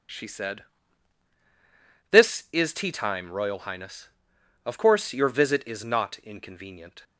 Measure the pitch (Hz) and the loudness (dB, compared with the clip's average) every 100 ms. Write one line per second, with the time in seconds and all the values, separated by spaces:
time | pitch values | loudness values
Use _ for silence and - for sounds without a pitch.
0 | - - 110 - 98 104 - _ _ _ | -16 -14 -12 -8 -8 -8 -16 _ _ _
1 | _ _ _ _ _ _ _ _ _ _ | _ _ _ _ _ _ _ _ _ _
2 | _ 208 220 - - 165 165 - 190 - | _ 8 8 0 -4 -2 0 -2 -6 -4
3 | 107 95 90 95 104 98 - 92 95 - | -4 -4 -6 -4 -4 -4 -8 -10 -12 -16
4 | - _ _ _ _ _ 120 - 220 208 | -20 _ _ _ _ _ -10 4 4 4
5 | - 131 135 120 139 139 - 110 113 117 | 0 -2 0 2 2 0 -4 -10 -2 -2
6 | 101 - 107 104 - 92 98 90 85 - | -2 -10 -16 -16 -16 -16 -16 -16 -18 -20
7 | - | -20